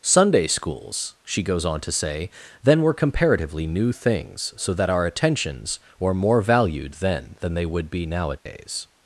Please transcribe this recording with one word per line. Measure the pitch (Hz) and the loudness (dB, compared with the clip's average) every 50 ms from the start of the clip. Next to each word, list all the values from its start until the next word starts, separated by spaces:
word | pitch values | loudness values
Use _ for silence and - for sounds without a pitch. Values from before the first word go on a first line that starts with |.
| - | 2
"Sunday | - - 180 196 208 170 104 82 | 6 6 6 6 6 4 4 2
schools," | 78 - - - 82 73 - - - - - - - - _ _ | 2 -2 -2 -2 -6 -6 -6 -10 -10 -8 -8 -8 -10 -12 _ _
she | - - 110 90 | -4 -4 -2 0
goes | 98 92 85 80 | 0 -2 0 0
on | 87 78 78 | -2 -2 -2
to | - - | -4 -4
say, | - - - 78 73 76 85 - - - - - - - - | -4 -4 -4 -4 -4 -6 -8 -10 -12 -18 -20 -20 -20 0 4
"then | 135 151 160 | 4 4 6
were | 156 160 156 | 4 2 2
comparatively | - 160 143 - - 170 160 120 82 80 73 76 78 80 | 2 0 0 2 2 4 4 4 2 0 -4 -4 -4 -4
new | 80 82 92 113 123 | -2 0 0 0 0
things, | 123 - - 123 113 78 - - - - - - - | -2 0 0 0 0 0 -4 -8 -10 -10 -10 -10 -8
so | - - - 90 | -6 -4 -2 0
that | 82 95 90 | 0 0 0
our | 92 90 87 | 2 0 0
attentions | 85 - - - 160 156 - - 80 69 58 53 - - - _ - _ _ | 0 0 0 0 0 0 0 -4 -6 -8 -8 -8 -10 -10 -10 _ -20 _ _
were | 90 92 95 | 0 0 2
more | 92 95 107 120 117 | 2 4 4 4 4
valued | 98 104 117 120 110 90 76 69 73 69 - | 4 4 4 4 4 2 0 -4 -8 -10 -8
then | - 95 95 87 67 - - - - | -4 -2 -2 0 -2 -4 -10 -12 -8
than | - 87 82 | -6 -4 -2
they | 85 85 | -2 -2
would | 82 82 87 80 76 | -2 -2 -4 -4 -4
be | - 90 85 | -6 -6 -4
nowadays." | 80 80 87 87 73 69 - _ - - - - - - - - _ _ _ _ | -4 -4 -4 -4 -4 -6 -8 _ -16 -16 -16 -14 -10 -10 -10 -10 _ _ _ _